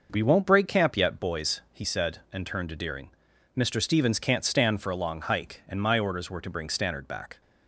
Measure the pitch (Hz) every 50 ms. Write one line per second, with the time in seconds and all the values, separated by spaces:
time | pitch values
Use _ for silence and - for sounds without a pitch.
0 | _ - - 107 107 120 160 196 190 - 190 196 196 - - 196 170 147 - 101
1 | 92 85 73 - - 90 85 78 78 - - - _ _ _ - 107 - - 98
2 | 87 82 78 - _ _ - 95 92 - - 95 87 80 80 76 85 80 67 69
3 | 65 - _ _ _ _ _ _ _ _ _ 127 120 - - 117 - - 165 160
4 | 135 117 110 - - - 127 - - - - 143 123 110 107 98 - 95 90 90
5 | 90 82 80 80 80 - 110 90 71 - - - _ - 95 98 101 110 117 113
6 | 104 98 90 90 85 - 95 85 - 98 85 85 78 78 - - 104 90 78 69
7 | 67 _ 64 52 - - - _ _ _ _ _ _